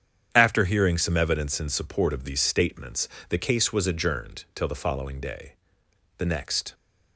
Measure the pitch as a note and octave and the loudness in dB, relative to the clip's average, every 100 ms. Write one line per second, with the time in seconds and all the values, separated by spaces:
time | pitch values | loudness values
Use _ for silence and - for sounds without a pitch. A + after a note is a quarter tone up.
0 | _ _ _ A#2+ A2+ - F2+ G#2+ F#2+ E2 | _ _ _ 6 6 4 2 4 4 4
1 | - E2+ D#2+ D2+ C#2+ - D2+ - C#2+ - | 2 2 2 0 -2 -4 -4 -4 -4 0
2 | E2+ C#2 C2 C#2 - - F2 - B1 - | 0 0 -4 -2 0 2 0 -2 -10 -8
3 | - - - F2+ - A#2 - G#2+ F#2 D#2+ | -8 -10 -4 -2 0 0 2 0 0 0
4 | F2 C2 A1 - - - D2 C#2 - C2+ | -2 -2 -8 -16 -16 -6 -4 -2 -4 -2
5 | C2+ C2+ C2+ G1+ - _ _ _ _ _ | -6 -6 -8 -10 -14 _ _ _ _ _
6 | _ - F2 D2+ - - - - _ _ | _ -4 -2 -2 -2 -6 -6 -18 _ _
7 | _ | _